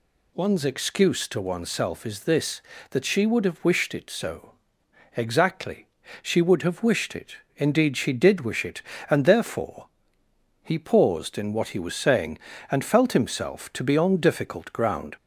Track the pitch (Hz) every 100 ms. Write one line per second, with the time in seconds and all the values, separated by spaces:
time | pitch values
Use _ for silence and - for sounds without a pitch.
0 | _ _ _ - 196 190 139 131 - -
1 | 190 - - 113 92 87 85 - 101 82
2 | 117 101 - 156 - - _ - - 143
3 | - 196 214 233 196 160 170 180 - -
4 | - - 85 73 - _ _ _ _ _
5 | _ - 113 120 - - - - _ _
6 | - - - 175 175 170 170 175 233 208
7 | - - - - _ - 147 147 151 123
8 | - 123 180 190 120 98 - - - -
9 | - 147 139 226 - - - - - _
10 | _ _ _ _ _ _ - 160 - 220
11 | 127 82 - - 104 107 113 104 85 -
12 | 151 120 80 78 - - - 139 - 220
13 | 254 151 107 - 73 69 - - 127 147
14 | 180 190 156 - - 87 - - 113 78
15 | 73 -